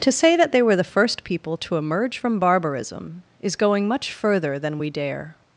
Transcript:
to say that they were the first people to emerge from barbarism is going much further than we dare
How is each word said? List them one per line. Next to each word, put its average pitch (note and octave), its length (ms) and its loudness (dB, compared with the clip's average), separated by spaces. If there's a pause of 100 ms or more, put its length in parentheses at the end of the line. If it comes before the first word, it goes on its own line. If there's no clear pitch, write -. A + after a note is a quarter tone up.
to C4+ 100 4
say E4 240 4
that E4 160 2
they B3+ 120 4
were A3 120 4
the F3+ 80 2
first - 400 0
people E3 340 -6
to - 180 -4
emerge E3 420 -2
from A#3 240 -2
barbarism E3+ 840 -2 (180)
is F#3+ 160 -4
going G3+ 280 2
much A#3 280 -2
further E3+ 440 0
than D3+ 220 -4
we D3+ 140 -4
dare C#3+ 460 -6 (180)